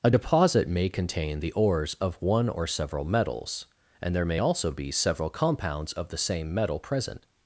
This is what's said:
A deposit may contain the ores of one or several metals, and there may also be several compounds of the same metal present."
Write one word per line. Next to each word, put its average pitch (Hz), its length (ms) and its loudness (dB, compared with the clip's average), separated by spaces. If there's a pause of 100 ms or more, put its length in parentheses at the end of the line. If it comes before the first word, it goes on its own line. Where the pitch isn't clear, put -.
A 123 80 6
deposit 165 600 4
may 87 200 2
contain 78 520 -2
the 78 120 -2
ores 87 440 2
of 92 260 -2
one 110 260 2
or 82 180 -2
several 73 360 -4
metals, 85 640 -2 (340)
and 87 140 0
there 87 100 2
may 82 140 0
also 104 340 0
be 69 200 -6
several 80 400 0
compounds 80 640 -2
of 87 160 -6
the - 100 -6
same 80 340 -2
metal 92 260 0
present." - 460 -6 (200)